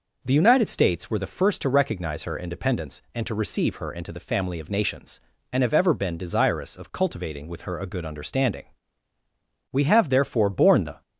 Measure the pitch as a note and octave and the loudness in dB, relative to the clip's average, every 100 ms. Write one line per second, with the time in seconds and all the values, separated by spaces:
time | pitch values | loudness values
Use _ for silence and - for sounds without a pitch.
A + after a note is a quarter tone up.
0 | _ _ B2 C#3 G3+ C4 G#3+ - A#2+ F2 | _ _ 0 4 6 4 2 2 2 2
1 | - G#2+ F#2 - G3 - C3+ C3+ C3+ F#2 | -2 -4 -4 0 0 0 2 2 2 -2
2 | E2+ D2+ - D#2+ F2 E2+ C3 G#2 D2+ - | -4 -4 -4 -4 -6 -2 -2 -2 -4 -10
3 | _ A#2+ A2 G#2+ G#2 - D3 - D#2+ E2 | _ -8 -4 -2 -2 0 -2 -2 -8 -6
4 | E2+ E2 - A2 F#2 E2+ D2+ G2+ G#2 D2+ | -8 -10 -4 -2 -2 -4 -2 -2 -2 -6
5 | - - _ _ _ C3 B2 D3+ F#3 G#2+ | -10 -12 _ _ _ -2 2 2 2 0
6 | F#2+ E2+ F2+ G#2+ B2+ D#2+ C#2+ - F2+ - | -2 -2 -2 0 0 0 -6 -10 -10 -4
7 | F#3+ - E2+ C#2+ D2+ E2+ - E2 F#2 F2+ | -4 -2 -6 -8 -8 -8 -6 -6 -4 -6
8 | D#2+ D2+ D2 C3 C3 C#2+ - _ _ _ | -6 -8 -4 0 -2 -2 -14 _ _ _
9 | _ _ _ _ _ _ _ C3+ C#3+ A3 | _ _ _ _ _ _ _ -2 4 4
10 | D#3+ C3 C#3 A#2+ G2+ F2+ F3 D3 D#2 - | 4 2 2 2 2 4 6 6 2 -8
11 | _ | _